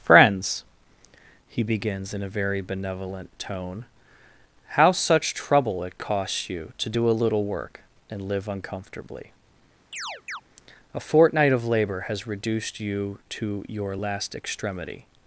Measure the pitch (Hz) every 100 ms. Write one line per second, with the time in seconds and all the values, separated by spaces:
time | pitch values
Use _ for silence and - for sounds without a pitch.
0 | - 165 120 95 - - - _ _ _
1 | - - - - _ - 107 107 104 98
2 | 95 101 98 101 98 98 92 98 95 92
3 | 95 95 90 - - 95 90 95 123 _
4 | _ - - - - _ - - 165 180
5 | - 160 - - - 143 120 92 90 -
6 | - 101 95 - - 87 80 - 117 117
7 | 117 113 113 107 101 90 57 - _ _
8 | _ 101 95 101 101 98 - 95 98 -
9 | - - - _ _ _ _ _ _ -
10 | - - - - _ - - - _ 143
11 | - 156 165 156 143 127 117 113 104 92
12 | - 107 110 101 113 110 - - 104 101
13 | 101 98 _ - 107 101 - 107 98 98
14 | 104 101 - - - - 104 92 80 50
15 | - _